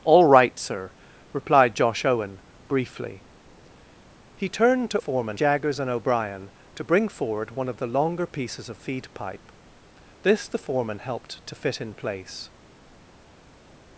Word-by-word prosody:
"All 170 +3 +9
right, 130 -4 +8
sir," 95 -1 -7 0.4
replied 135 -5 +5
Josh 115 +3 +1
Owen, 105 -7 0 0.3
briefly. 135 -3 -4 1.1
He 195 -2 -4
turned 240 +2 +3
to 205 -1 0
foreman 120 - -3
Jaggers 145 +4 +1
and 135 -3 -3
O'brien 110 -6 -2 0.2
to - - -9
bring 195 +6 +3
forward 110 - -5
one 130 +2 -5
of 125 -4 -6
the 125 - -5
longer 160 +8 0
pieces 135 -8 -8
of - - -13
feed 130 -2 -8
pipe. - - -12 0.7
This 205 +3 +3
the 230 - -4
foreman 120 - -4
helped - - -10
to - - -11
fit - - -4
in 110 -3 -10
place. 95 -3 -9
130 Hz, 140 wpm, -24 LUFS, 110-155 Hz, 1.1 s, All